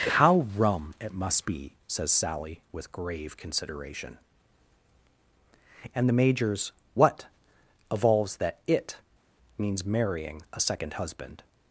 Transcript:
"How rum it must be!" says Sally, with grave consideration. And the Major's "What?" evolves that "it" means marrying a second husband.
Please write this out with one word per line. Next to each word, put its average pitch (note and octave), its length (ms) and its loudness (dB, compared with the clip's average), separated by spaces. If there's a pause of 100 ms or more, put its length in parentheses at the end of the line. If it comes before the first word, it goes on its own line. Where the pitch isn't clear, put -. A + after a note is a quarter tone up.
"How D#3+ 480 6
rum F#2 440 0
it A2 140 -10
must F#2 340 -2
be!" C#2 280 -6 (120)
says - 240 -4
Sally, D#2+ 520 -2 (100)
with D#2+ 220 -10
grave E2+ 420 -8
consideration. C#2+ 840 -8 (1700)
And B2 140 2
the B2 60 4
Major's B2 580 2 (220)
"What?" - 320 4 (680)
evolves G#2+ 460 2
that E2+ 280 -4
"it" - 340 -2 (580)
means G2+ 260 -2
marrying F2+ 600 -4 (100)
a - 60 -10
second - 340 -2
husband. D#2 480 -8 (280)